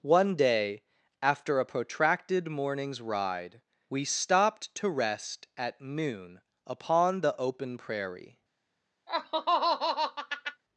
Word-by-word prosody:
One 185 +6 +5
day, 105 - +3 0.4
after 140 0 +2
a 130 - +2
protracted 175 +8 +1
morning's 140 -3 -4
ride, 100 -2 -4 0.3
we 135 +1 -2
stopped 195 +9 +3
to 205 - 0
rest 110 - -3
at 120 +1 -5
noon 130 - -6 0.2
upon 170 +8 +2
the 150 -5 +2
open 130 0 -4
prairie. 100 -6 -7
135 Hz, 95 wpm, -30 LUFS, 110-160 Hz, 0.4 s, One